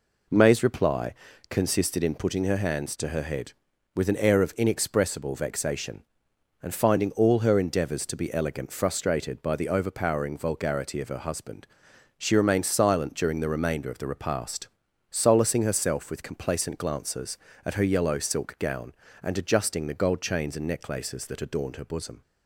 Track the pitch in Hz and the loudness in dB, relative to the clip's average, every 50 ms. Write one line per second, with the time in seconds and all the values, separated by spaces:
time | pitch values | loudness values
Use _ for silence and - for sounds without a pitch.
0 | _ _ _ _ _ _ 90 104 110 113 120 - - - - - 98 80 69 62 | _ _ _ _ _ _ 6 8 8 8 8 6 4 -2 0 2 0 2 2 0
1 | 60 62 - _ - - - _ - _ - 101 92 85 - 101 90 - - 90 | -6 -8 -10 _ -20 -20 -20 _ -14 _ -2 0 0 2 0 0 0 0 0 0
2 | 85 82 78 - - 92 - 95 92 95 98 95 101 87 78 73 73 71 - - | 0 0 -2 -2 -4 -2 0 0 0 0 0 0 0 -2 -2 -2 -4 -6 -6 -6
3 | - 76 80 80 71 71 76 65 60 - - _ _ _ _ _ _ _ _ 87 | -6 -4 -4 -4 -4 -4 -6 -6 -6 -10 -16 _ _ _ _ _ _ _ _ 0
4 | 92 98 101 104 104 107 101 98 95 82 - - 117 113 107 - - - - 107 | 0 0 0 2 4 4 6 6 4 2 0 0 0 0 2 0 -4 0 2 2
5 | 95 - - 76 71 69 67 65 76 65 - - - 78 71 67 - - 52 50 | 2 2 -2 -6 -6 -6 -4 -4 -6 -6 -4 -4 -4 -4 -4 -4 -8 -10 -12 -14
6 | _ _ _ _ _ _ _ _ _ _ _ _ - 90 - - - 110 107 101 | _ _ _ _ _ _ _ _ _ _ _ _ -10 -10 -2 2 4 4 4 4
7 | 101 98 - - 110 113 120 117 110 113 104 101 92 85 - 95 85 76 76 69 | 2 -2 2 4 4 4 4 4 4 4 4 4 2 2 0 -2 0 0 -2 -6
8 | - - - 80 90 78 - 80 78 73 - - 64 - - - 98 92 - - | -4 -6 -6 -6 -6 -2 -2 -2 -2 -2 -4 -6 -10 -10 -4 -2 -2 -2 -2 0
9 | - 95 82 76 - 71 64 - - 80 78 76 82 73 90 95 90 95 - - | 0 0 0 0 -2 -6 -10 -6 -2 -4 -2 -2 -2 0 0 0 0 -2 -4 -2
10 | 92 82 78 73 73 71 73 71 - 82 78 - 80 78 71 69 67 - - 71 | -2 -2 0 -2 -2 -4 -6 -4 -4 -4 -2 -2 -2 -2 -2 -2 -4 -4 -6 -6
11 | 67 65 67 64 - 82 78 - - 64 53 50 - _ _ _ _ - - - | -6 -6 -8 -8 -6 -6 -8 -8 -10 -14 -16 -16 -18 _ _ _ _ -20 -20 -20
12 | _ _ _ _ - - 110 107 101 104 98 92 90 - - - 107 101 98 87 | _ _ _ _ 0 4 4 6 6 6 4 2 2 0 2 4 4 4 4 2
13 | 73 - - - 90 80 80 80 78 76 78 78 82 82 80 76 65 65 62 - | 0 -4 -4 -2 -2 0 0 0 -2 -2 0 0 0 0 -2 -2 -4 -8 -8 -6
14 | 71 67 69 - - 82 73 65 58 - - - - - _ _ _ _ _ _ | -6 -8 -6 -6 -4 -4 -4 -4 -6 -8 -10 -10 -12 -14 _ _ _ _ _ _
15 | _ _ - - - 117 113 113 113 - - 120 110 107 101 - - 90 78 71 | _ _ -6 4 6 6 8 8 6 4 2 2 2 2 0 0 0 0 0 -2
16 | - - 78 - - - 85 - - - 90 82 - - 76 - - 82 73 69 | -4 -8 -10 -10 -8 -12 -12 -6 -2 -2 -2 0 -2 -4 -6 -4 -4 -4 -4 -4
17 | - - - 64 64 - - _ _ - - - _ - - 98 101 95 95 90 | -6 -6 -8 -8 -8 -8 -12 _ _ -20 -20 -8 _ -6 0 0 2 2 4 2
18 | 85 80 76 71 - - - 76 69 - - _ - 76 67 64 58 62 _ _ | 2 2 0 -2 -2 -2 -2 -4 -4 -6 -8 _ -4 -4 -4 -4 -8 -12 _ _
19 | _ - - - - - 92 98 87 - 113 107 104 - - 85 76 73 73 - | _ -20 -20 -8 -6 -4 -4 -4 0 2 2 2 2 2 -2 -2 -4 -4 -2 0
20 | 95 92 90 87 - - 95 85 76 73 - 78 76 82 85 - - - 73 65 | 2 2 2 0 -2 -2 -2 -2 -2 -4 -4 -4 -4 -4 -4 -4 -6 -8 -8 -8
21 | 64 - - 64 - - - - 78 71 - 76 69 65 64 - 69 _ 80 82 | -6 -8 -10 -10 -10 -10 -8 -8 -8 -4 -4 -4 -4 -4 -8 -10 -10 _ -8 -8
22 | - - 58 - _ _ _ _ _ | -8 -10 -16 -18 _ _ _ _ _